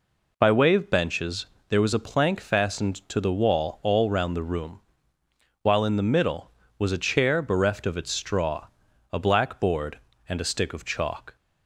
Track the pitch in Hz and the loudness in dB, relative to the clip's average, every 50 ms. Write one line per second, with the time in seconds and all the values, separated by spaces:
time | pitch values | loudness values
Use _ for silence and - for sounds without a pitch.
0 | _ _ _ _ _ _ _ _ 110 110 110 117 139 160 185 101 - - - 90 | _ _ _ _ _ _ _ _ 4 4 6 6 6 4 4 2 0 0 0 0
1 | 85 85 - - 85 85 92 95 - _ _ _ _ _ 104 104 107 107 110 110 | 0 0 -4 -6 -6 -6 -6 -8 -10 _ _ _ _ _ 2 2 2 2 0 -2
2 | - - - 143 143 170 190 - - - 113 101 101 101 - - 104 98 92 - | -4 -2 0 0 2 2 0 -4 -4 0 0 0 0 0 -2 -4 -4 -4 -4 -6
3 | _ _ - 110 95 98 92 98 113 110 90 78 78 85 - - - 104 101 110 | _ _ -6 -2 -2 0 0 2 2 2 2 2 0 -4 -6 -4 -2 0 2 2
4 | 117 104 101 95 87 87 87 85 82 82 87 85 80 80 87 95 _ _ _ _ | 2 2 0 0 0 -2 -2 -4 -4 -4 -4 -6 -6 -8 -14 -18 _ _ _ _
5 | _ _ _ _ _ _ _ _ _ _ _ _ _ 107 104 104 107 107 104 101 | _ _ _ _ _ _ _ _ _ _ _ _ _ 2 2 4 2 0 0 0
6 | 98 104 135 170 170 92 73 - - _ _ _ _ _ _ _ 101 95 95 87 | 0 2 2 2 0 0 -4 -6 -10 _ _ _ _ _ _ _ -2 -2 -2 -2
7 | - - - 143 131 127 147 165 147 117 98 92 95 101 101 - - 98 82 87 | -4 -2 0 2 2 2 0 -2 -2 0 0 2 2 2 0 0 -6 -4 -4 -4
8 | - - - - - - 101 95 85 78 76 - - - _ _ _ _ _ _ | -6 -6 -8 -8 -6 -2 -2 -2 0 -2 -4 -6 -10 -18 _ _ _ _ _ _
9 | _ _ - 92 92 101 101 104 127 - - _ 101 92 85 76 73 76 - - | _ _ -8 -2 2 2 2 2 2 0 -4 _ 0 0 0 0 -4 -8 -10 -14
10 | _ _ _ _ _ - 92 87 87 - - - 95 82 - 80 - - - - | _ _ _ _ _ -6 -6 -4 -4 -4 -2 -2 -4 -4 -4 -12 -8 -8 -4 -4
11 | 82 73 - - - - _ _ _ _ _ _ _ | -4 -4 -4 -10 -14 -20 _ _ _ _ _ _ _